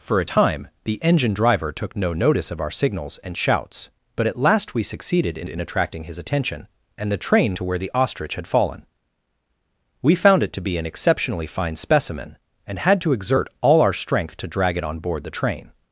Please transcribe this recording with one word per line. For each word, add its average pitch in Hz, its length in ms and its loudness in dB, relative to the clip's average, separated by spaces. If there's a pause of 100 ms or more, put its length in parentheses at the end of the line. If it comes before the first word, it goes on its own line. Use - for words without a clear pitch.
For 107 180 0
a 87 60 0
time 85 460 2 (160)
the 110 180 -4
engine 151 300 4
driver 98 400 2
took - 240 -8
no 90 160 0
notice 104 400 0
of 80 80 -8
our 76 100 -2
signals 92 480 -2
and 90 180 -8
shouts, - 520 -2 (260)
but 110 140 0
at 101 100 -4
last 180 340 2
we 113 100 0
succeeded 90 540 0
in 78 120 -8
in 80 120 -8
attracting 85 440 -4
his 80 140 -10
attention, 87 480 -4 (320)
and 104 140 -2
the 101 140 -2
train 156 280 4
to 90 100 -4
where 90 140 0
the 95 160 -4
ostrich 127 400 -2
had - 140 -8
fallen. 98 360 0 (1160)
We 156 140 6
found 190 260 6
it 98 120 -2
to 98 60 -6
be 90 160 -2
an 82 100 -2
exceptionally 87 600 0
fine 82 300 -4
specimen, 82 600 0 (300)
and 98 140 -8
had 190 220 2
to 160 100 2
exert 107 360 0 (120)
all 156 200 6
our 104 120 4
strength 92 460 -2
to 92 100 -8
drag 90 280 0
it 82 80 -2
on 80 140 -6
board 82 240 -4
the 80 80 -10
train. - 400 -6 (220)